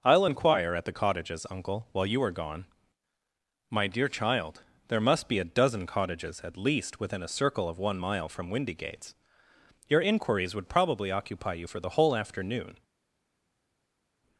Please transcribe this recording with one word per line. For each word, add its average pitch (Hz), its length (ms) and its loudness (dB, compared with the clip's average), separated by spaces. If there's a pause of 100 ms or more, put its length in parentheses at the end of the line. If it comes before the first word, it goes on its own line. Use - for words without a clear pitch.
"I'll 170 220 8
inquire 127 520 4
at 85 100 -2
the 95 80 -4
cottages, 95 560 -2
uncle, 95 420 -6
while 95 140 2
you 123 180 0
are 98 80 0
gone." 82 340 -8 (1040)
"My 104 160 0
dear 117 220 0
child, 107 560 -2 (240)
there 110 140 0
must 139 260 4
be 104 120 2
a 87 100 -2
dozen 117 360 2
cottages, 87 540 -4
at 87 160 -12
least, 123 460 -2
within 98 200 -6
a 85 60 -8
circle 120 400 0
of 82 100 -6
one 98 220 -2
mile 90 300 -2
from 87 200 -8
Windygates! - 680 -6 (720)
Your 151 120 6
inquiries 110 540 0
would 95 140 -6
probably 123 420 2
occupy 95 440 -4
you 85 120 -8
for - 140 -10
the 90 180 -2
whole 156 180 6
afternoon. 104 600 -6 (1600)